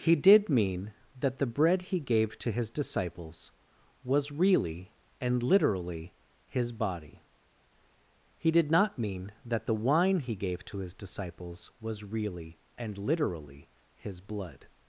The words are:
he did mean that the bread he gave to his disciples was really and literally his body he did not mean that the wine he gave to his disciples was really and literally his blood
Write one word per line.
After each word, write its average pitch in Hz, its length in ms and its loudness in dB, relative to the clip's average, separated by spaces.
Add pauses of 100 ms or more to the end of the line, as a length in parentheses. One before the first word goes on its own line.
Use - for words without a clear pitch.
he 165 120 6
did 196 340 8
mean 101 440 2 (260)
that 131 180 0
the 139 80 2
bread 165 380 2
he 185 160 -2
gave 110 400 0
to 120 120 -2
his 110 200 -2
disciples 90 800 -6 (500)
was 139 300 0
really 117 640 0 (260)
and 123 220 0
literally 95 720 0 (340)
his 120 240 -2
body 92 540 -6 (1120)
he 165 120 2
did 160 200 2
not 185 280 2
mean 98 340 -4 (120)
that 117 220 -2
the 113 80 0
wine 160 460 2
he 117 160 -4
gave 92 280 -4
to - 140 -8
his 92 160 -6
disciples 87 760 -8 (120)
was 110 200 -6
really 98 580 -6 (180)
and 107 180 -6
literally 92 720 -4 (260)
his 92 280 -10
blood 95 460 -8 (200)